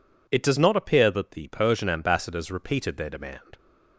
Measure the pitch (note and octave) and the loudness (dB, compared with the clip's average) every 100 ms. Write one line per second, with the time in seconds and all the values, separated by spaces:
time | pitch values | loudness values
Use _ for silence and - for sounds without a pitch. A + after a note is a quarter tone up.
0 | _ _ _ C3 C#3+ C#3 F3 G#3 - D3+ | _ _ _ 0 0 4 4 2 2 4
1 | A2 F#2+ - - D2+ - A2 A2+ G2 E2 | 4 2 -6 -12 -14 -2 0 0 -2 -2
2 | E2 F2 - E2+ D#2+ F#2 - C#3 - D2+ | 0 0 -2 -8 -8 -10 -6 -4 -4 -8
3 | D2+ C2+ C2+ C2 - - _ _ _ | -10 -10 -14 -16 -20 -20 _ _ _